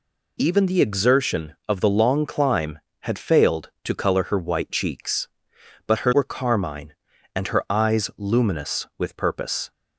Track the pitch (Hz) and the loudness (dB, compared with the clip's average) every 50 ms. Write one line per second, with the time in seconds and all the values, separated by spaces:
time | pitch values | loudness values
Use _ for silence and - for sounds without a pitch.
0 | _ _ _ _ _ _ _ - 135 160 170 202 196 180 185 185 143 107 104 98 | _ _ _ _ _ _ _ 0 0 2 4 2 2 2 4 2 2 2 0 0
1 | 95 123 131 139 127 - - 82 80 80 - _ _ - 104 92 101 104 101 104 | 2 4 2 2 2 0 -4 -4 -4 -6 -14 _ _ -4 -2 0 2 2 4 4
2 | 110 123 139 147 151 - - - 143 135 117 87 78 76 76 - _ _ _ _ | 4 4 2 0 -2 -4 -2 -2 0 0 0 0 -2 -4 -8 -12 _ _ _ _
3 | - - 107 - - - 165 156 117 87 82 80 - - _ _ _ - 98 - | -6 -6 -6 -6 -2 2 4 4 4 4 2 -2 -8 -12 _ _ _ -6 -6 0
4 | - 98 92 92 90 - 104 95 85 85 85 80 80 _ - - - 85 69 _ | 0 2 2 2 0 0 -2 -2 -2 -2 -2 -2 -4 _ -6 -4 -4 -4 -6 _
5 | _ - - - - _ _ _ _ _ _ _ - - - _ _ - 110 - | _ -6 -6 -6 -8 _ _ _ _ _ _ _ -20 -20 -20 _ _ -2 0 2
6 | - 123 127 143 135 _ - - 131 123 117 104 90 78 73 73 73 76 - _ | 2 2 2 2 0 _ -8 -4 -2 0 0 0 0 -4 -6 -10 -12 -14 -20 _
7 | _ _ _ _ _ _ _ 95 92 - - 107 - _ 98 107 110 110 110 110 | _ _ _ _ _ _ _ -6 -6 0 -2 -2 -2 _ 0 0 2 2 0 0
8 | 104 - _ - 101 98 110 123 123 104 90 76 71 - - - - _ _ _ | -2 -4 _ -6 -4 0 2 2 2 2 0 -2 -6 -6 -8 -8 -8 _ _ _
9 | 92 85 _ - - 87 - - - - - - - - _ _ _ _ _ | -6 -6 _ -2 -2 -2 -2 -2 -6 -6 -6 -8 -8 -12 _ _ _ _ _